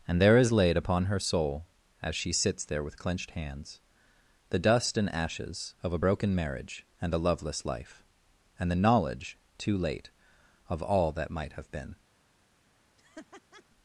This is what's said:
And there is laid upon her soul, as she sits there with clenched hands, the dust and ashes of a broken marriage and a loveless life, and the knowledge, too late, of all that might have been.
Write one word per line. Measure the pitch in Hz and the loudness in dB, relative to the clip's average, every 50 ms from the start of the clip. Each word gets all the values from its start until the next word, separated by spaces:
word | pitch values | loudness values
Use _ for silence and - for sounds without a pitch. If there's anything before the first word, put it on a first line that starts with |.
| _ | _
And | - 87 87 | 0 4 6
there | 95 107 113 | 8 8 8
is | 123 131 113 | 8 6 6
laid | 117 107 92 87 80 | 6 6 6 6 4
upon | 82 - - 90 90 90 | 2 2 2 0 0 2
her | 95 104 95 | 0 -2 -2
soul, | - - - 87 78 71 69 76 85 _ _ _ _ _ _ _ | -2 -2 0 0 0 0 -2 -6 -10 _ _ _ _ _ _ _
as | - - - | -8 -6 -6
she | - - 90 82 | -4 -4 -4 -2
sits | - - 104 90 - - | 0 0 -2 -2 -4 -8
there | - - 76 73 | -6 -4 -4 -4
with | 73 - | -6 -10
clenched | - - 92 87 92 - - | -6 -4 -4 -4 -4 -6 -10
hands, | - 85 78 71 69 71 78 - - - _ _ _ _ _ _ _ _ _ _ _ _ _ _ | -10 -10 -8 -8 -10 -12 -14 -16 -18 -20 _ _ _ _ _ _ _ _ _ _ _ _ _ _
the | - 92 | -4 2
dust | 82 107 113 123 - - - | 4 4 4 4 2 -2 -2
and | 113 104 95 - | -2 -2 0 -2
ashes | 82 82 82 - - 113 - 85 - - - - _ - | -2 -4 -4 -4 -8 -10 -10 -10 -12 -12 -14 -14 _ -4
of | 90 85 | -4 -2
a | |
broken | 82 87 92 104 - - 101 95 | 2 2 2 2 2 0 0 0
marriage | 90 82 71 65 60 62 - - - _ _ _ _ | 0 -2 -2 -6 -8 -10 -12 -16 -18 _ _ _ _
and | 85 85 80 | -4 -2 -2
a | |
loveless | 82 82 87 85 - 80 76 71 - - | 0 2 0 0 0 -4 -8 -8 -6 -6
life, | 76 67 58 - - - - _ _ _ _ _ _ _ _ _ _ _ | -6 -8 -8 -10 -16 -20 -20 _ _ _ _ _ _ _ _ _ _ _
and | - 92 87 | -4 -2 0
the | 87 | 2
knowledge, | 90 95 110 120 113 82 67 58 65 - - - _ _ _ _ | 4 4 4 4 4 2 0 -4 -8 -12 -16 -18 _ _ _ _
too | - - 110 104 | -6 -4 -2 -2
late, | 95 85 78 64 - - - _ _ _ _ _ _ _ _ _ _ _ - | 0 0 -2 -4 -6 -12 -20 _ _ _ _ _ _ _ _ _ _ _ -8
of | 90 78 | -6 -6
all | - - 101 95 85 78 | -2 0 2 2 2 2
that | 76 82 73 - | 0 -4 -6 -6
might | 90 80 73 71 - | -6 -8 -8 -8 -10
have | - - _ | -14 -14 _
been. | - 76 65 - - _ _ _ _ _ _ _ _ _ _ _ _ _ _ _ _ _ _ _ _ _ _ _ _ 320 - _ - 370 _ _ 359 403 _ _ _ _ | -12 -12 -10 -12 -16 _ _ _ _ _ _ _ _ _ _ _ _ _ _ _ _ _ _ _ _ _ _ _ _ -20 -20 _ -20 -20 _ _ _ -20 _ _ _ _